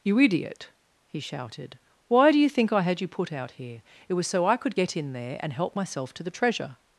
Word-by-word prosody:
"You 205 +3 +2
idiot," 285 - +2 0.4
he - - -10
shouted. - - -11 0.3
"Why 260 +5 +8
do 295 - +4
you 295 -1 +6
think 240 -5 +1
I 205 -3 +3
had 180 +1 -1
you 185 - -3
put 175 0 -6
out 130 -3 -8
here? 120 -3 -14 0.2
It 185 - -5
was 180 -1 0
so 185 -1 +1
I 225 +3 +5
could 255 -5 -5
get 185 -2 -1
in 145 -5 -6
there 125 +3 -9
and 155 - -6
help 175 +5 -4
myself 140 -10 -6
to 170 - -11
the 185 - -7
Treasure." 220 - -2
185 Hz, 240 wpm, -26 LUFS, 145-235 Hz, 0.4 s, Why